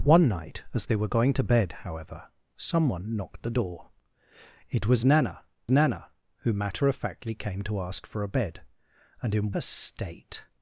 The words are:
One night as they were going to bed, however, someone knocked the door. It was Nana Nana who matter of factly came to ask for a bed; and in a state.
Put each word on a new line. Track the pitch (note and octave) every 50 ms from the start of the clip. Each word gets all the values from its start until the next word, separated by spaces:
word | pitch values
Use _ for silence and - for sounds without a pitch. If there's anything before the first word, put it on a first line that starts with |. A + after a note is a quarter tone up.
| -
One | C#3+ D#3 F3 F3
night | B2 G2 E2+ D#2 D#2 - - - - -
as | A#2+ -
they | - A#2
were | G2+ G#2+
going | G#2 - A2+ A#2 C3+ C3+
to | - G#2
bed, | F#2+ A#2+ A#2+ G2+ E2+ - - -
however, | F#2+ D#2+ D#2+ D#2+ - - D#2+ - - _ _ _ _ _
someone | - - - - E3 E3 C3+ F#2+ E2+ F#2 G#2+ A2+
knocked | G#2 F#2 - - -
the | - A#2+
door. | A2+ B2+ G2+ F2+ F2 - - _ _ _ _ _ _ _ _ _ _ - - - - _ - _
It | - A#2 -
was | G#2 B2+ A2 G2
Nana | C3 C#3+ D#3+ C3+ F#2 E2+ - _ _ _ _ _ -
Nana | B2+ C#3+ D#3 C#3+ G2+ E2 - - _ _ _ _ _ _
who | - A#2+
matter | G#2+ G2+ G2+ G2+ - - C#3+ C#3
of | C3
factly | - - G2+ E2+ _ - A2+ A2
came | _ - G#2 F#2 G2
to | G2 G2 G#2+ G2
ask | F#2 F2+ - - -
for | - - G#2+ G#2
a | G2+
bed; | - C3 A2 E2 - - - - _ _ _ _ _ _ _ _ _ -
and | - A2+
in | G2+ G#2+ G2+ G#2
a | G2+ F3+
state. | - - - - - - _ - G2+ E2+ - - _ _ - - - _ _ _